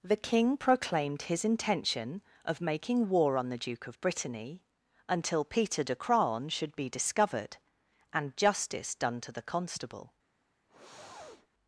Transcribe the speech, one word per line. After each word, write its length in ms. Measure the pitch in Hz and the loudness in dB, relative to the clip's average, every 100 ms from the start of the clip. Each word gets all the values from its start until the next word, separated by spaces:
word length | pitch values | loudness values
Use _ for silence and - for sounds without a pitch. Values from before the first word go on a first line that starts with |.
The 120 | 185 | 0
king 420 | 220 - 226 233 277 | 0 4 4 4 4
proclaimed 720 | - 254 - 165 143 143 - | 4 4 4 0 0 -4 -2
his 160 | 170 | 0
intention 760 | 214 226 - 175 - 127 113 185 _ _ | 2 2 2 0 0 -2 -4 -8 _ _
of 160 | - 165 | -6 -2
making 500 | 170 156 - 247 214 | -2 -2 0 2 4
war 280 | 185 147 131 | 6 6 4
on 120 | 127 | 0
the 140 | 123 | -4
Duke 220 | - 117 | -6 -8
of 160 | - - | -10 -4
Brittany 640 | 180 - - 117 117 180 _ _ _ _ - | -2 -2 -6 -8 -10 -12 _ _ _ _ -2
until 380 | 175 - 165 | -2 2 0
Peter 380 | 147 233 214 - | 2 0 2 0
de 140 | 135 | -2
Craon 540 | 127 - 233 151 113 143 | -2 2 4 4 0 -4
should 260 | - 151 - | -4 -6 -4
be 120 | 131 | -6
discovered, 680 | 127 - - 208 120 104 - _ _ _ _ _ | -4 -2 2 2 2 -6 -14 _ _ _ _ _
and 240 | 156 147 - | -4 -4 4
justice 580 | 208 196 - - - | 4 4 -6 -6 -8
done 240 | - 123 120 | -2 -2 -2
to 120 | - | -8
the 100 | 117 | -10
constable. 680 | - 175 180 - 127 101 - _ _ _ _ _ _ - - - - 807 622 453 _ _ | -4 -4 -4 -8 -10 -10 -16 _ _ _ _ _ _ -20 -20 -18 -18 -16 -16 -18 _ _